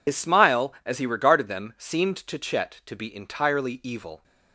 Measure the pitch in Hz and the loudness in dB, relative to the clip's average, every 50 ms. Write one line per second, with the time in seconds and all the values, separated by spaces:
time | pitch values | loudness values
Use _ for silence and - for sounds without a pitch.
0 | _ 147 139 - - 165 175 196 214 160 127 120 131 139 - - _ - 123 - | _ -4 -4 -4 -2 2 6 6 8 6 6 2 0 -4 -6 -10 _ -8 -4 -4
1 | 127 123 117 104 131 139 160 147 120 101 98 95 101 110 - _ - - - 165 | -2 -4 -2 4 6 6 6 6 4 -4 -6 -8 -8 -12 -16 _ -12 -6 -2 -2
2 | 180 196 185 - - - - 143 - - - 117 90 - - - _ - 117 92 | -2 -2 -4 -8 -10 -10 -10 -10 -6 -4 -2 -2 -4 -4 -10 -20 _ -16 -12 -10
3 | 110 110 - 101 98 - - - 147 147 143 143 135 127 123 127 - 127 120 110 | -10 -12 -12 -14 -14 -14 -6 -2 0 0 0 0 -2 -4 -8 -8 -10 -10 -10 -8
4 | 98 85 78 - _ _ _ _ _ _ | -10 -14 -16 -18 _ _ _ _ _ _